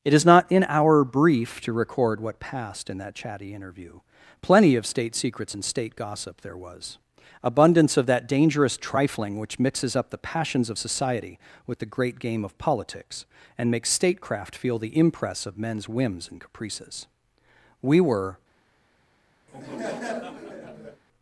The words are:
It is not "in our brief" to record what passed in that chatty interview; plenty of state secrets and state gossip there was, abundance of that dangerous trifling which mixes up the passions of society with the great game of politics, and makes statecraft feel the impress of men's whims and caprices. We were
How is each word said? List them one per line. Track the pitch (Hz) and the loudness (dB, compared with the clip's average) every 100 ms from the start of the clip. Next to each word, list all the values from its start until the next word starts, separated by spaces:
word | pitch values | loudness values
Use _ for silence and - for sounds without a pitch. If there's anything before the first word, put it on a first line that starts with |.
It | 147 | 2
is | 147 | 4
not | 175 175 - | 8 6 8
"in | 185 | 2
our | 185 147 151 151 | 2 2 4 4
brief" | 131 131 165 131 117 - | 4 4 4 4 -2 -8
to | - | -6
record | 117 117 - 117 107 | -4 -4 0 0 0
what | 110 - | -8 -10
passed | - 135 110 98 - | -12 -10 -10 -12 -12
in | 95 | -10
that | 101 | -12
chatty | - 117 104 101 | -12 -12 -12 -14
interview; | 101 95 90 85 - _ _ - _ | -14 -14 -16 -18 -20 _ _ -20 _
plenty | - 190 185 | 6 8 8
of | 120 - | 6 0
state | - 117 | -4 -4
secrets | - 127 - 107 | -2 -4 -6 -10
and | 104 | -8
state | - - 110 - | -6 -6 -8 -10
gossip | 104 104 - 87 | -10 -10 -12 -14
there | 98 90 | -16 -16
was, | 87 87 - - _ _ - - | -16 -16 -18 -18 _ _ -20 -6
abundance | 123 120 160 165 151 - | -2 6 8 8 6 4
of | 123 | 2
that | 123 117 | 0 0
dangerous | 139 160 147 131 - | 4 4 4 2 0
trifling | - - 143 - 104 101 | -2 0 0 -2 -6 -6
which | 107 - | -8 0
mixes | 127 - 127 127 | 0 0 -2 -2
up | - | -4
the | - | -10
passions | - 165 139 131 113 | -6 -4 -2 0 -2
of | 104 | -4
society | 117 - 131 120 95 90 - - | -6 -2 -2 -2 -6 -16 -20 -18
with | - 120 | -12 -10
the | 107 | -8
great | - 123 123 | -2 -2 -2
game | 120 113 | -4 -4
of | 101 _ | -6 _
politics, | - 123 - - - - - _ - - | -2 -2 -4 -14 -14 -16 -16 _ -18 -4
and | 120 | 0
makes | 117 - | 0 -2
statecraft | - 185 - - 104 95 | 2 2 0 -6 -8 -8
feel | - 127 117 | -6 -4 -4
the | 110 | -2
impress | 147 165 - 101 90 - | 4 4 2 -8 -6 -10
of | 95 | -8
men's | 113 110 101 | -6 -6 -6
whims | 117 127 87 - | -2 -2 -4 -12
and | 85 | -16
caprices. | - - 110 - 107 - - _ _ _ _ _ _ _ | -20 -14 -12 -12 -14 -18 -18 _ _ _ _ _ _ _
We | 127 160 | 4 6
were | 170 104 95 95 _ _ _ _ _ _ _ _ _ _ _ - - - - 240 240 240 - - - - - - - - _ _ | 6 2 -2 -8 _ _ _ _ _ _ _ _ _ _ _ -20 -14 -10 -8 -8 -8 -8 -10 -16 -16 -16 -18 -18 -20 -20 _ _